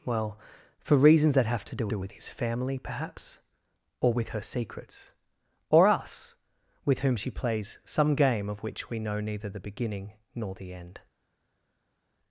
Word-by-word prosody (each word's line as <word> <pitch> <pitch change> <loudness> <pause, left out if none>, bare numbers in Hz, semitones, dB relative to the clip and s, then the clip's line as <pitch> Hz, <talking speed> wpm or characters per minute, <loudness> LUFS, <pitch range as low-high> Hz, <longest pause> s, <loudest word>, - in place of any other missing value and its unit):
Well, 110 -3 -3 0.4
for 145 - +4
reasons 150 +1 +8
that 130 -3 +5
have 115 -2 -2
to - - -9
do 115 - -2
do 105 0 -2
with 95 +1 -7
his - - -6
family 125 +3 -3
perhaps, - - -6 0.6
or 125 -2 +4
with 115 -1 -2
her 110 -2 -4
secrets, 120 -4 -4 0.6
or - - +9
us, - - 0 0.5
with 135 -3 +2
whom 135 -3 +2
she 120 +5 -3
plays 110 -5 -3
some 150 -1 +3
game 120 -8 +3
of 105 0 -7
which 110 - -5
we 115 - -3
know 105 -1 -3
neither 105 0 -5
the 100 0 -9
beginning 105 -1 -6 0.2
nor 105 -5 -5
the 95 -1 -11
end. 90 0 -14
115 Hz, 165 wpm, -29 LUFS, 105-130 Hz, 0.6 s, or